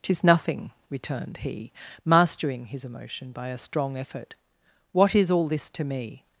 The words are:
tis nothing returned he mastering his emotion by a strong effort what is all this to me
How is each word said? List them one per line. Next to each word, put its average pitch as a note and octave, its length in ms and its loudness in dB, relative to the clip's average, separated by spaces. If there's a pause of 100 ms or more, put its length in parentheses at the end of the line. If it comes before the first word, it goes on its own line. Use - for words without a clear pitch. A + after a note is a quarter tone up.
tis - 220 -2
nothing E3 480 2 (180)
returned - 480 -8
he - 340 -10 (320)
mastering D#3+ 640 4
his A#2+ 180 -10
emotion B2+ 480 -12
by B2 180 -8
a B2+ 80 -6
strong C#3 380 -4
effort B2+ 400 -10 (560)
what F#3+ 240 6
is G3 140 6
all E3+ 180 4
this D3 240 -4
to - 120 -6
me C3 420 -6 (160)